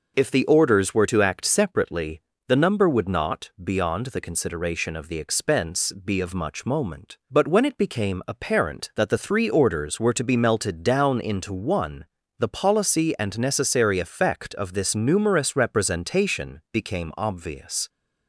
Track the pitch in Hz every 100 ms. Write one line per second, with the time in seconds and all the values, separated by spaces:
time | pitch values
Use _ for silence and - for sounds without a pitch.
0 | _ - 131 139 123 156 151 101 95 113
1 | 101 110 98 92 - - 208 - - 85
2 | 78 - _ _ - 127 170 208 185 120
3 | 92 90 76 - - - 87 95 87 85
4 | 127 92 - 82 87 82 87 82 - 80
5 | 76 80 73 - - 143 82 85 - 95
6 | 92 95 90 92 76 - 113 156 110 71
7 | - - _ 139 143 190 285 - - -
8 | 101 90 - - - 214 87 69 - -
9 | 107 113 - 208 233 151 120 80 76 -
10 | 113 117 120 120 117 110 104 82 85 135
11 | 143 123 104 98 87 92 113 196 78 71
12 | 71 _ _ _ 113 - 196 214 196 160
13 | 160 - 101 107 127 - 135 127 110 92
14 | 85 - 185 - - - 98 95 95 107
15 | 117 190 214 180 135 139 113 113 95 87
16 | 87 185 208 - 69 73 _ 113 - 90
17 | 82 - 107 90 85 67 - - - _
18 | _ _